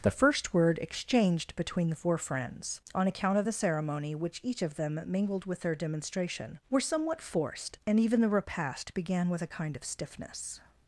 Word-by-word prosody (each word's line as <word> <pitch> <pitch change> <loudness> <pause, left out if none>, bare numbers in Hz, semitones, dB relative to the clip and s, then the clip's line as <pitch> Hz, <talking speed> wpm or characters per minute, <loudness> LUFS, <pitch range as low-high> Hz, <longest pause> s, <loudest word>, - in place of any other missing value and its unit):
The - - +6
first 280 +3 +5
word 165 -2 +5
exchanged 175 0 +2
between 175 0 0
the 160 - -1
four 170 +2 +1
friends, 130 -5 -4
on 190 0 +3
account 190 +1 +2
of 205 - +3
the 225 - 0
ceremony 155 -7 -1
which 170 +1 -4
each 245 -4 -2
of 155 -4 -2
them 155 0 -2
mingled 195 0 0
with 180 -2 -5
their 170 -2 0
demonstration, 165 +2 -4
were 275 - +5
somewhat 320 +4 0
forced - - -3
and 215 0 +5
even 230 +1 +5
the 225 - +5
repast 175 -8 -1
began 180 -1 0
with 175 -1 -1
a 170 - -3
kind 155 -2 -5
of 125 - -11
stiffness. - - -7
175 Hz, 190 wpm, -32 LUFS, 160-205 Hz, -, The